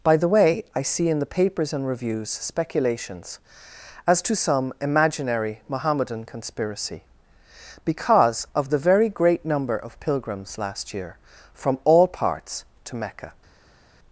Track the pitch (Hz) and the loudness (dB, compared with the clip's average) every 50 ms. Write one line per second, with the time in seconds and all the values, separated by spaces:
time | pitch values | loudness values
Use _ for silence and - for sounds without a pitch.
0 | _ 160 160 160 175 170 202 214 190 160 165 220 - _ _ 135 139 - - - | _ 6 4 6 4 4 6 6 6 6 4 2 -6 _ _ -4 -4 -2 -2 0
1 | 170 165 156 147 143 - - 185 185 196 190 - 156 147 160 139 135 131 127 123 | 0 2 2 0 -2 -2 0 0 0 2 2 -2 -4 -2 -2 -4 -2 -4 -4 -4
2 | 120 117 110 110 107 - - - - - _ 165 165 - - 156 131 123 117 113 | -4 -4 -4 -4 -6 -8 -8 -8 -8 -6 _ -4 -6 -2 -2 0 0 0 -2 -2
3 | - - 95 90 87 - - - _ _ - - - - - - - - - - | -8 -12 -12 -14 -14 -16 -18 -18 _ _ -20 -20 -20 -20 -20 -20 -20 -20 -20 -4
4 | _ - 180 175 - - 220 - - 180 143 135 131 131 - _ 147 143 147 151 | _ 2 2 2 2 -2 -4 -2 0 0 0 0 -2 -4 -6 _ -4 0 2 2
5 | 156 160 151 - 139 123 120 113 110 110 107 - _ - 139 127 143 156 147 143 | 2 2 0 -4 -4 -2 -2 -2 -2 -4 -6 -10 _ -8 -8 -4 -2 0 0 0
6 | 127 - 117 110 113 - - 117 - - _ - 113 107 104 - - - 85 78 | -2 -4 -4 -10 -10 -12 -14 -12 -14 -12 _ -6 -6 -6 -6 -8 -10 -10 -10 -12
7 | _ _ _ _ _ _ _ _ _ _ - - - - - - _ 170 156 - | _ _ _ _ _ _ _ _ _ _ -20 -20 -20 -20 -20 -6 _ -4 -4 -4
8 | - - 226 190 127 117 113 - - - _ 147 139 135 147 139 139 175 185 208 | 2 4 6 6 6 4 2 -2 -10 -4 _ -4 -2 0 -2 0 4 4 4 4
9 | 226 220 202 - 175 175 175 - - 156 151 143 139 120 113 - - 120 - - | 4 0 0 2 2 4 2 2 -2 -2 -2 -2 0 -2 -4 -4 -4 -10 -16 -6
10 | - 156 143 135 117 113 104 98 98 - - - 104 98 98 - - - - 101 | -2 -2 -2 -2 -2 -6 -8 -8 -8 -12 -8 -6 -6 -6 -6 -10 -12 -8 -8 -8
11 | 90 85 - _ _ _ - - - - _ - - 143 131 131 _ 151 160 170 | -8 -8 -14 _ _ _ -20 -20 -20 -20 _ -4 -2 -2 -2 0 _ 6 6 6
12 | 180 180 - - - 92 76 78 _ - - - - _ _ _ _ - 127 117 | 6 4 2 -2 -2 -2 -2 -2 _ -12 -14 -14 -14 _ _ _ _ -10 -8 -8
13 | 110 95 - - - 80 - _ _ - _ _ _ _ _ _ _ _ _ _ | -8 -8 -10 -14 -16 -16 -18 _ _ -20 _ _ _ _ _ _ _ _ _ _
14 | _ _ | _ _